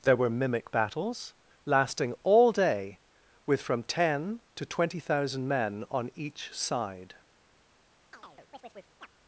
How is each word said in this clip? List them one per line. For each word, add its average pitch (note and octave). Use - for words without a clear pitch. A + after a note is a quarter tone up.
There C3+
were A#2+
mimic A#2+
battles, D#3
lasting C3+
all A3+
day, G#2
with C#3
from A#2+
ten E3+
to D3
twenty E3+
thousand C3+
men A2
on B2
each D3+
side. G2